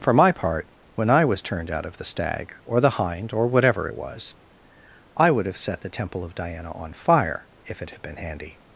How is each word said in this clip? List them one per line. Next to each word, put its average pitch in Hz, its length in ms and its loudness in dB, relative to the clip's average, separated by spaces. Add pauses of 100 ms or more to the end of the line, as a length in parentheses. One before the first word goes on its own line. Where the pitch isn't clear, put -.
For 123 120 4
my 170 180 8
part, 82 400 -2 (260)
when 110 140 0
I 151 160 6
was 107 160 0
turned 82 280 -6
out 78 160 -4
of 82 120 -12
the - 80 -10
Stag, - 580 -2
or 120 160 2
the 127 120 6
Hind, 92 420 -4
or 113 140 0
whatever 120 420 2
it - 80 -8
was, - 400 -4 (840)
I 170 140 4
would 107 160 0
have 92 100 -4
set - 240 -2
the 95 80 -10
temple 92 340 -6
of 87 120 -12
Diana 85 360 -10
on 78 220 -12
fire, 117 560 2 (160)
if - 160 -10
it 78 80 -8
had - 140 -18
been 76 140 -12
handy. 78 420 -12 (160)